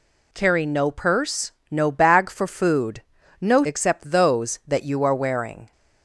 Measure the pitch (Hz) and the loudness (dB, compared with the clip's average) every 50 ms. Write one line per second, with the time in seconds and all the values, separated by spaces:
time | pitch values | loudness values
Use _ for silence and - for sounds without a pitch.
0 | _ _ _ _ _ _ _ - 202 190 175 170 156 151 147 143 143 147 143 - | _ _ _ _ _ _ _ -2 0 0 2 0 0 -2 -2 0 0 -2 -4 -2
1 | - 175 175 233 294 - - - - - _ _ _ _ 147 151 151 151 139 - | -2 0 0 0 -2 -4 -6 -8 -8 -10 _ _ _ _ -2 -2 -2 -2 2 2
2 | 160 165 170 185 190 - - - 196 180 - - 196 175 156 139 120 110 110 - | 4 6 6 4 2 0 -8 -8 -8 -8 -4 -2 0 0 2 0 0 -4 -8 -12
3 | _ _ _ _ _ _ _ _ 180 208 247 269 285 156 151 - - 190 165 _ | _ _ _ _ _ _ _ _ 0 2 2 2 2 0 -4 -2 -2 -2 -2 _
4 | - 147 160 185 180 156 127 117 117 120 - - _ 147 143 131 - 143 139 135 | -6 -2 2 4 4 4 2 0 -2 -6 -10 -12 _ -4 -4 -4 -2 -4 -2 0
5 | 139 139 135 127 135 131 131 120 117 113 101 104 113 113 _ _ _ _ _ _ | 2 2 2 0 -2 -2 -2 -4 -4 -6 -12 -18 -20 _ _ _ _ _ _ _